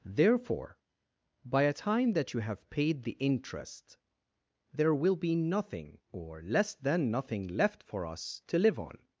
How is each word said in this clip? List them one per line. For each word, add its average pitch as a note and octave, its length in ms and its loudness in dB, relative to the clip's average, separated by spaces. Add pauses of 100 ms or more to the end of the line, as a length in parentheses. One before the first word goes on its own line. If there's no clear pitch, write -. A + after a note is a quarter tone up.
Therefore, C#3+ 720 0 (640)
by C3 200 2
a C#3+ 100 2
time A3+ 400 0
that D3+ 200 0
you B2 60 0
have A2 300 -4
paid D3 340 0
the - 160 -4
interest, - 800 -4 (760)
there D3+ 220 4
will F3 200 2
be E3 200 0
nothing, D#3+ 640 -2 (120)
or D#2+ 300 -10
less A#2 340 0
than C#3 360 0
nothing, G#2+ 360 -2
left B2 360 -2
for F#2+ 220 -6
us - 420 -10
to E3+ 100 0
live F#3+ 220 2
on." - 260 -12 (140)